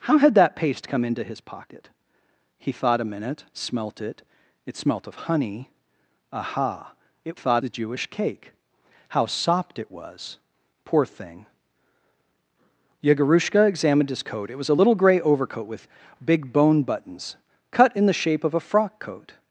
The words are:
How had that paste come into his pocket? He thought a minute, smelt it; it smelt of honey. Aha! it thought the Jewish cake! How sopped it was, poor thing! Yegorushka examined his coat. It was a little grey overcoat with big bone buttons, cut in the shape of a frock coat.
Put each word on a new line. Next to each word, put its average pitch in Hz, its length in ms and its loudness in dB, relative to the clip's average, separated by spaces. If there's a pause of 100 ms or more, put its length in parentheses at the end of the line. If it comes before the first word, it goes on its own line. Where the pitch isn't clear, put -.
How 285 120 4
had 277 160 6
that 185 220 4
paste - 320 -4
come 120 180 -2
into 117 180 -4
his 101 180 -12
pocket? - 480 -20 (680)
He - 140 -6
thought 120 300 -2
a 117 40 -4
minute, 107 380 -10 (100)
smelt 110 480 -8
it; 110 220 -10 (420)
it 127 100 -12
smelt 117 300 -2
of - 240 -12
honey. 131 400 -4 (640)
Aha! 110 640 -8 (280)
it 165 140 -12
thought 120 300 -2
the 120 100 -6
Jewish 117 380 -8
cake! - 440 -8 (580)
How 135 140 0
sopped - 540 -2
it - 120 -10
was, 87 460 -16 (480)
poor 147 220 0
thing! 90 400 -18 (1600)
Yegorushka 147 640 4
examined 147 440 2
his 127 120 -8
coat. 104 280 -8
It 131 80 -14
was 139 100 -6
a 151 80 4
little 208 220 6
grey 185 240 6
overcoat 131 480 0
with 110 180 -12 (380)
big 156 280 0
bone 151 300 4
buttons, 104 540 -8 (340)
cut 247 260 4
in 202 120 2
the 185 60 2
shape 156 300 -2
of 156 120 -2
a 165 40 0
frock 214 380 0
coat. - 360 -14 (180)